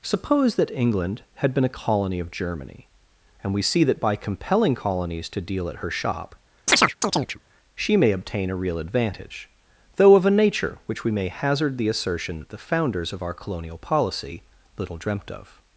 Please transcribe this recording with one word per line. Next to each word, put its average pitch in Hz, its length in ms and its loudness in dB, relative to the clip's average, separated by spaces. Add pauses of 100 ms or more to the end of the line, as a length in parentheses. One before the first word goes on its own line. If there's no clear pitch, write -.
Suppose 262 540 0
that 170 160 2
England 107 500 0 (140)
had 135 180 0
been 135 100 2
a 127 160 -2
colony 98 400 0
of 85 120 -6
Germany, 85 580 -8 (540)
and 98 100 -2
we 101 80 0
see 170 220 2
that 127 160 2
by 107 160 0
compelling 175 580 0
colonies 90 560 -2
to - 120 -6
deal 90 280 -4
at - 140 -10
her 85 100 -4
shop, 87 460 -6 (1400)
she 208 220 2
may 127 140 6
obtain 95 380 -2
a 92 60 -2
real 90 240 -2
advantage, 107 680 -4 (480)
though 196 180 10
of 185 100 4
a 196 60 6
nature 208 540 2
which - 180 -6
we 113 80 2
may 98 160 0
hazard 139 500 0
the 110 120 2
assertion - 500 -4
that 76 100 -14
the 104 80 -14
founders 117 540 -2
of 90 100 -8
our 87 120 -4
colonial 82 440 -8
policy 92 640 -4 (340)
little 82 200 -6
dreamt 101 320 -4
of. - 320 -16 (140)